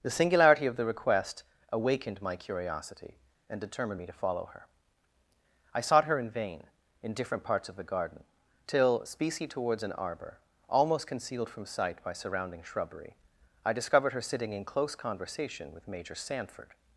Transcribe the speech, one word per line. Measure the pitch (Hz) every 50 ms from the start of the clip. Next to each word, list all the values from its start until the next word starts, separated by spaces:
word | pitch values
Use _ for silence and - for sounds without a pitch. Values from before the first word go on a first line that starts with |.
| -
The | 131
singularity | - - 170 175 180 175 165 156 151 139 143
of | 127 117
the | - 117
request | 113 113 - - 131 107 98 95 - - - - _ _ _ _ _
awakened | - 113 110 131 135 135 - 117 101 92 101
my | 92 90
curiosity, | 90 - - 98 90 90 87 80 76 - - - - - - - _ _ _ _ _ _ _
and | 107 104
determined | 107 101 - - 123 107 101
me | 90 87
to | 92 -
follow | - - 92 90 - - - -
her. | - - _ _ _ _ _ _ _ _ _ _ _ _ _ _ _ _ _ _ _ _ _ -
I | 120
sought | 117 - 160 151 151
her | 151 156
in | 139 120 113
vain | - 120 107 95 85 73 - - _ _ _ _ _ _ -
in | 113 107
different | 123 123 - - 101 -
parts | - 110 98 -
of | - 92
the | 98 90
garden, | - 95 92 85 80 78 78 - _ _ _ _ _ _ _ _
till, | - - 139 131 127 120 - -
specie | - - - 156 160 160 - 165 139
towards | - 135 123 120 113 104
an | 110 98 -
arbor, | - 95 90 85 - 85 82 - - _ _ _ _ _ -
almost | - 131 147 160 160 147 - -
concealed | 135 120 - - 131 120 113 -
from | - 113 101
sight | - - - 98 90 85 - -
by | 92
surrounding | 87 - - 98 95 92 92 90 87 82
shrubbery, | - - - 107 85 82 - 80 78 - - _ _ _ _ _ - _ _ _ _
I | 110
discovered | 113 123 117 - - 143 135 135
her | - 127
sitting | 117 - - 120 117 107
in | 104 101 101
close | - - 139 147 147 -
conversation | - - 120 104 92 92 - - - 151 127 - - 80 73 76
with | 92 - -
Major | 98 87 85 - 82
Sanford! | - - - 139 131 107 - - - - _ - _ _ _ _